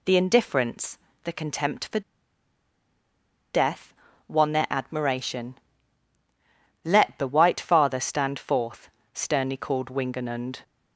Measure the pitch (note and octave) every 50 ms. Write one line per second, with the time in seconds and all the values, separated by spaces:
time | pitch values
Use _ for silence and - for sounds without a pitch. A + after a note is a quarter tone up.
0 | _ - F#3 F3+ F#3 F#3 G3 A#3+ - - - C3+ B2 A#2 A2+ - - - - _
1 | _ _ _ _ _ E3+ E3 - D#3 D3+ - - D3 D3 C#3 B2 - - - G#3+
2 | G3+ _ _ _ _ _ _ _ _ _ _ _ _ _ _ _ _ _ _ _
3 | _ _ _ _ _ _ _ _ _ _ - E3 C#3 C#3 F3 - - - _ _
4 | _ - _ _ _ - D#3 D#3 D#3 D3+ D3+ D#3 D3 - - C3+ C3 - D#3+ D#3
5 | D3+ C#3 C3 C3 B2+ - - B2+ A#2 B2 B2+ _ _ _ _ _ _ _ _ _
6 | _ _ _ _ _ _ _ _ _ _ _ _ _ _ _ _ _ D#3+ F3+ G#3+
7 | - - - - C#3 C3 C3+ D3+ E3 F3+ - - - - F3 D#3+ D3 C3+ C3 B2+
8 | - - - D3 C#3 C3+ C#3 - - - D3 B2+ A#2 A#2 - - - - _ _
9 | _ _ _ - - - D#3 C#3 C3 C3+ C3+ C3 - - C#3 C3 B2+ C3 C3 C3+
10 | C3 B2+ B2 B2+ B2 A#2+ A#2+ A#2+ A#2+ B2+ B2+ - - _ _ _ _ _ _